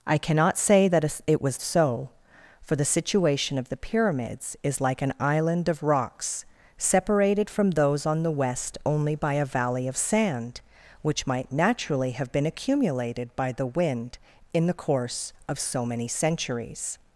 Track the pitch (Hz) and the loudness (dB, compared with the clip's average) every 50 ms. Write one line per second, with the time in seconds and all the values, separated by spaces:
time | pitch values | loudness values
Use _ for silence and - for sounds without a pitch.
0 | _ - 151 147 - - 151 156 156 185 - - - - 208 196 196 190 175 160 | _ 2 0 0 2 2 2 4 4 4 2 0 4 6 6 6 6 6 4 2
1 | 151 147 - - - - 156 - - 139 123 - - - - 175 160 139 117 123 | 2 0 -4 -4 0 2 2 2 2 -2 -4 -4 -8 0 2 4 4 4 0 -4
2 | 135 135 _ _ _ _ - - - - - _ - - 160 135 147 - - 170 | -6 -10 _ _ _ _ -20 -20 -20 -20 -20 _ -4 -4 -2 0 0 0 0 -2
3 | 160 - - 202 175 151 143 139 - - 143 135 123 - - - - - - 226 | -2 2 2 2 4 4 2 2 -2 -2 -2 -4 -4 -4 -10 -10 -8 -2 0 2
4 | 226 208 156 127 117 107 107 117 - - - - - 143 139 - 135 131 131 - | 2 2 0 -2 -4 -6 -8 -10 -10 -12 -12 -4 -2 -2 0 2 0 0 0 0
5 | 143 135 - - 131 143 147 156 160 165 170 175 170 175 165 143 151 151 147 135 | -2 -2 -2 0 0 0 2 2 2 2 0 0 0 0 -2 0 2 2 2 2
6 | 120 - _ - - - - - - - - _ _ - _ - - - - 185 | 2 -2 _ -10 -10 -8 -8 -10 -12 -16 -20 _ _ -20 _ -6 -2 2 2 2
7 | 185 - 208 202 202 196 202 202 208 - - - 202 196 165 151 147 143 143 143 | 2 2 2 4 4 4 2 2 0 -2 0 2 2 2 4 4 2 2 2 0
8 | - 156 156 160 165 165 156 139 135 127 123 - - - - - - - 151 151 | 0 -2 0 0 0 0 0 0 0 0 -2 -4 -8 -10 -10 -4 -2 0 0 2
9 | 147 151 151 151 - 147 139 147 147 135 - 131 123 123 127 127 127 131 131 - | 0 0 -2 -2 -2 0 0 0 -2 0 0 -2 0 0 0 -2 -4 -4 -4 -4
10 | - - 220 214 220 196 139 120 117 120 - - - _ - - - - - - | -2 0 2 2 2 2 0 -4 -6 -8 -10 -14 -20 _ -20 -20 -20 -20 -20 -4
11 | - 151 143 - - - 131 127 131 - 131 143 170 208 247 - - - 151 131 | -2 -2 -2 -2 -2 -2 -2 -2 -4 -4 0 2 2 2 2 0 -2 -2 -2 0
12 | 131 127 120 123 139 123 - 143 143 160 - - - - 277 285 262 180 135 127 | 0 -2 -4 -6 -6 -2 -2 0 0 0 -4 -4 -2 0 2 2 2 2 0 0
13 | 120 120 117 123 123 120 _ - 135 131 120 - 135 123 127 170 180 156 127 117 | -2 -4 -4 -6 -8 -8 _ -4 -4 -4 -2 -4 -4 -2 0 0 0 0 0 -2
14 | 117 123 - - - - - _ - _ - 165 165 175 175 - - - 143 127 | -6 -8 -12 -18 -20 -20 -20 _ -16 _ 0 2 2 2 0 -2 0 0 0 2
15 | 123 117 - - - - - - - - 143 - - - - 131 120 120 120 117 | 0 -4 -6 -8 -10 -10 -14 -14 -8 -8 -6 -6 -6 -4 -2 -2 -2 -2 -2 -4
16 | 117 117 - - 170 156 165 - - - 123 120 117 - 147 - - - - - | -4 -4 -2 0 0 0 0 -2 -4 -4 -4 -6 -6 -10 -12 -10 -10 -10 -10 -12
17 | _ _ _ | _ _ _